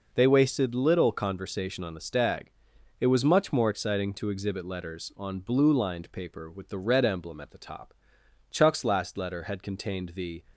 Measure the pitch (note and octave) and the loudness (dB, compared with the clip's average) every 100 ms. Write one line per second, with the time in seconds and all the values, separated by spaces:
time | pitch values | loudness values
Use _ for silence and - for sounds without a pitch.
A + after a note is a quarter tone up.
0 | _ - C3 C3+ C3 - C3 A#2+ C#3 F3 | _ 4 6 8 6 2 0 2 2 4
1 | B2+ - G2+ F#2 F#2 - F#2+ - F2 D#2+ | 4 2 -4 -2 -6 -4 -6 -6 -8 -8
2 | - B2+ A2+ E2+ - _ _ - - _ | -4 0 0 -2 -8 _ _ -20 -20 _
3 | B2+ B2+ C#3 F#3 - B2+ A2 - A2 G2+ | 2 4 6 4 4 0 0 0 -2 -2
4 | G2+ G2 G#2 G2 G2+ F#2+ F2 F2+ E2+ E2 | -2 -4 -6 -2 -4 -4 -6 -8 -8 -12
5 | - - G2 F#2+ F#2 B2+ D3+ C#3+ G2 F2 | -14 -10 -6 -6 -2 4 4 4 0 -4
6 | E2+ - F2+ D#2+ D#2+ F#2 F#2 G2 G2 B2+ | -8 -10 -10 -10 -12 -14 -10 -4 2 4
7 | A#2+ F#2 E2+ D2+ D2 - - D#2+ - _ | 4 0 -6 -12 -14 -16 -14 -14 -14 _
8 | _ _ _ _ _ - D#3 - A#2+ G2 | _ _ _ _ _ 2 2 4 0 0
9 | F2+ - F2+ F2 E2+ G2 - F#2+ A2 F#2+ | 0 -6 -6 -6 -6 -8 -6 -6 -4 -6
10 | F2+ F2 F2 E2+ - | -6 -8 -8 -8 -14